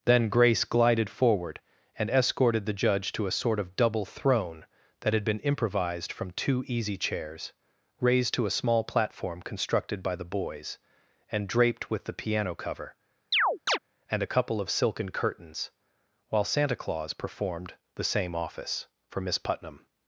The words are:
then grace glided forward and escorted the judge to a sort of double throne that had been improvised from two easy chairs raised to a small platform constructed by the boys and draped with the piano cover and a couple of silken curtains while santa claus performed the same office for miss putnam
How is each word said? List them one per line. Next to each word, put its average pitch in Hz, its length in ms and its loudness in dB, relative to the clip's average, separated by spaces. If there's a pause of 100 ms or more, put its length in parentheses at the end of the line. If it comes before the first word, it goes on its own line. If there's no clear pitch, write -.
then 120 240 6
grace 120 340 6
glided 117 460 4
forward 92 500 2 (360)
and 107 140 -2
escorted 117 560 2
the 107 80 0
judge 101 400 2
to 104 140 0
a 92 40 -2
sort 110 280 0
of 90 160 -6
double 110 300 2
throne 92 600 0 (360)
that 110 120 2
had 110 100 2
been 107 180 0
improvised 95 720 0
from 98 200 -6
two 131 360 -2
easy 107 300 -2
chairs 82 560 -6 (460)
raised 123 340 2
to 113 140 0
a 95 40 0
small 117 320 2
platform 92 580 -2
constructed - 600 -2
by 92 140 0
the 87 100 -8
boys 85 540 -4 (520)
and 104 160 0
draped 120 440 2
with 107 140 -2
the 90 80 -6
piano 107 420 -2
cover 80 400 -8 (1120)
and 101 140 0
a 95 40 0
couple 117 360 0
of 92 80 -6
silken 107 400 -2
curtains - 600 -6 (600)
while 104 160 2
santa 143 300 0
claus 80 360 -6
performed 90 640 -6 (220)
the 98 100 -4
same 90 280 0
office - 540 -6 (220)
for - 100 -4
miss 92 180 -2
putnam - 480 -6 (220)